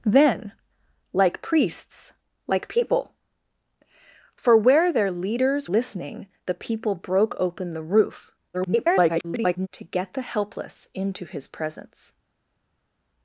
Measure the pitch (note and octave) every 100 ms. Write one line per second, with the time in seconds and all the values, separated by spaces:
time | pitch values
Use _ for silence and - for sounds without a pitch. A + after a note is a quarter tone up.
0 | A3 B3 D4 F3 G3+ - _ _ _ _
1 | _ F#3 F#3+ - - D#4+ F#3+ - - -
2 | - _ _ _ - F#3+ - A#3 - D3+
3 | - _ _ _ _ _ _ _ _ _
4 | - _ _ _ - A3+ A3 C#4+ F4+ C#4+
5 | G3 F3 F#3+ A#3+ C4 C#4+ C#4+ G3+ B3 F3
6 | - - G3+ _ - F3+ - A3 A3 G3
7 | - F#3 A3 - F3+ F3 F3+ D#3+ D#3+ G#3
8 | - - - _ _ F#3 F3 G#3+ E4 F#4+
9 | E3+ D#3+ E3 E3 G#3+ F3+ F#3 - E3 F3+
10 | F#3+ - B3 A3 G#3 - - - - G3
11 | G3 F#3+ F3 D#3 - - D#3 - - -
12 | - _ _ _ _ _ _ _ _ _
13 | _ _